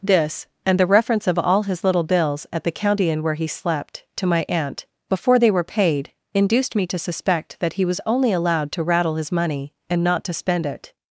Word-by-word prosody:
This, 175 -6 +1 0.2
and 190 0 +3
the 185 - +6
reference 215 +3 +3
of 180 -1 +2
all 185 +4 +3
his 190 -4 -4
little 185 -3 +3
bills 160 -4 0
at 165 - -4
the 170 - 0
county 205 -1 +1
inn 155 -1 -2
where 160 -1 0
he 160 +1 -3
slept, 155 -1 -4
to - - -2
my 170 -2 +2
aunt, 150 -6 -3 0.2
before 250 +7 +4
they 235 -2 +6
were 180 -3 +1
paid, 165 -6 0 0.2
induced 220 +6 +2
me 195 -4 +1
to 180 - -3
suspect 175 0 -2
that 165 -2 -1
he 190 -1 0
was 180 0 -2
only 245 +1 +2
allowed 170 -5 0
to 165 - -2
rattle 170 -1 +1
his 155 -1 -4
money, 155 -5 -2 0.2
and 175 0 +1
not 175 0 +1
to 175 - -4
spend 175 -1 -1
it. 145 - -8
175 Hz, 220 wpm, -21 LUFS, 160-195 Hz, 0.2 s, the